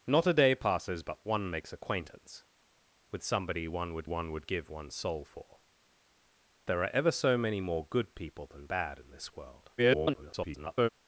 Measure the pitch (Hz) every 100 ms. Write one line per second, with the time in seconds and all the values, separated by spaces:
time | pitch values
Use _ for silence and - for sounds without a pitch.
0 | - 143 180 151 135 131 110 87 - 87
1 | 80 78 104 107 95 82 - 92 - 98
2 | 78 - - - _ _ _ _ _ _
3 | _ 95 - 110 90 85 82 87 87 82
4 | 80 85 82 78 - 90 76 78 73 -
5 | 92 80 71 - - - _ _ _ _
6 | _ _ _ _ _ _ - 90 92 127
7 | 160 - 135 123 113 104 92 82 80 120
8 | 110 - 82 - 71 71 71 92 80 67
9 | - - - - 67 - - - 240 -
10 | 156 - 78 - 87 73 76 - 117 _